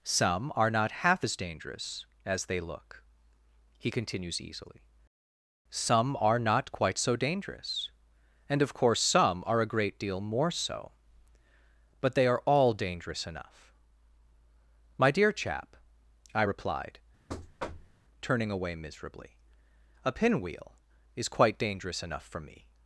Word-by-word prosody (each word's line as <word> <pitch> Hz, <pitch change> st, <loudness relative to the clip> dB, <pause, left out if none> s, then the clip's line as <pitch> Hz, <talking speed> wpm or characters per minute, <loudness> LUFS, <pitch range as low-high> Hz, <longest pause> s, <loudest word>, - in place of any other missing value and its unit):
Some 90 Hz, +12 st, +2 dB
are 110 Hz, 0 st, +4 dB
not 110 Hz, +6 st, 0 dB
half 180 Hz, -4 st, +5 dB
as 110 Hz, -, 0 dB
dangerous 85 Hz, -5 st, -8 dB, 0.2 s
as 95 Hz, -1 st, -2 dB
they 90 Hz, -1 st, -3 dB
look," 85 Hz, 0 st, -13 dB, 0.7 s
he 95 Hz, -, -3 dB
continues 95 Hz, -8 st, -4 dB
easily, -, -, -14 dB, 0.8 s
"some 120 Hz, +4 st, +2 dB
are 110 Hz, +1 st, +3 dB
not 110 Hz, -2 st, +2 dB
quite -, -, 0 dB
so 120 Hz, -1 st, +2 dB
dangerous 170 Hz, +10 st, -3 dB, 0.6 s
and 145 Hz, 0 st, +1 dB
of 140 Hz, -, +2 dB
course -, -, +3 dB
some 90 Hz, -1 st, +5 dB
are 115 Hz, +1 st, +2 dB
a 110 Hz, -1 st, 0 dB
great 105 Hz, -3 st, 0 dB
deal 95 Hz, -3 st, -4 dB
more 120 Hz, +11 st, 0 dB
so. 175 Hz, -, -4 dB, 1.1 s
But 135 Hz, -2 st, +1 dB
they 130 Hz, -2 st, +5 dB
are 125 Hz, -1 st, +3 dB
all 140 Hz, -4 st, +6 dB
dangerous 90 Hz, -5 st, -5 dB
enough." -, -, -15 dB, 1.2 s
"My 135 Hz, -, +6 dB
dear 210 Hz, +3 st, +5 dB
chap," -, -, -6 dB, 0.6 s
I -, -, +4 dB
replied, -, -, -2 dB, 1.2 s
turning 115 Hz, -5 st, 0 dB
away 90 Hz, -3 st, -4 dB
miserably, 75 Hz, -5 st, -14 dB, 0.7 s
"a -, -, +2 dB
pinwheel 60 Hz, -, -1 dB, 0.4 s
is -, -, -2 dB
quite 105 Hz, -, +4 dB
dangerous 95 Hz, -5 st, -3 dB
enough -, -, -8 dB
for -, -, -11 dB
me." 65 Hz, -5 st, -18 dB
110 Hz, 130 wpm, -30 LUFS, 90-130 Hz, 1.2 s, all